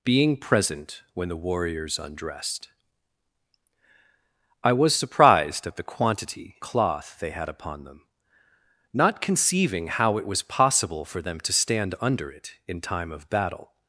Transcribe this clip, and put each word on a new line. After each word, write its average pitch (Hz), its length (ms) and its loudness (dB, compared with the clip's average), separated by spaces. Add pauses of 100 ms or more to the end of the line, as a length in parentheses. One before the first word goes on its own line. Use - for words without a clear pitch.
Being 135 340 4
present 85 640 0 (100)
when 90 160 -4
the 85 80 -4
warriors 85 600 -4
undressed, 76 680 -10 (1900)
I 123 100 6
was 151 220 4
surprised 92 720 6
at 85 80 -8
the - 80 -8
quantity 110 760 -4
cloth 95 580 -2
they 82 120 -8
had 80 180 -8
upon 76 340 -12
them, 71 200 -20 (920)
not 175 280 2
conceiving 156 680 0
how 107 280 2
it 107 100 -6
was 98 160 -4
possible 85 600 0
for 87 180 -8
them 80 200 -8
to - 100 -6
stand 101 500 0
under 113 300 -2
it - 220 -18 (160)
in 87 120 -6
time 85 300 -6
of 78 180 -16
battle. - 460 -4 (140)